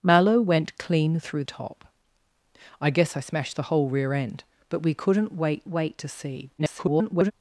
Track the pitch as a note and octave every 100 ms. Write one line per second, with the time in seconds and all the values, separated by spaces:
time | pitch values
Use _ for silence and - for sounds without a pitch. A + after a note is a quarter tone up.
0 | F3+ F3 G3 A#3 G3+ D#3+ D#3+ - - E3
1 | D#3 E3 - D3+ C3+ - - - - _
2 | _ _ _ _ _ _ - - D3 C#3+
3 | E3 C#3+ - D#3 C#3+ - C#3 D#3+ C#3 C3+
4 | C3+ C#3 B2 - - _ _ E3+ D#3+ D3+
5 | - G3 G#3+ F3 D#3 D3+ - E3 D#3+ -
6 | C#3+ - D3 C3 C3+ - D#3 - - D3+
7 | A3 E3+ F#3 _